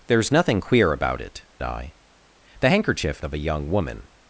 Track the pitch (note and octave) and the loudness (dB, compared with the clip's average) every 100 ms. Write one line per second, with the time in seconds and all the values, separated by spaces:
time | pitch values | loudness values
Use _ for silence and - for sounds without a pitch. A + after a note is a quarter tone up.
0 | - A#2 G#2+ D3 F3 G#2 - B2 F2+ C#2 | 2 2 4 2 2 0 2 4 4 2
1 | C2 B1+ G1+ - - _ B1 A#1 B1+ - | -2 -4 -10 -16 -20 _ -8 -8 -12 -16
2 | _ _ _ _ _ - B2+ G3+ G#3 - | _ _ _ _ _ -2 2 2 0 -2
3 | D#2+ C#2 D2+ D2+ D#2 D2+ D2 G2+ D2 A1 | -4 -4 -8 -4 -2 -2 -2 -2 -2 -8
4 | - _ | -18 _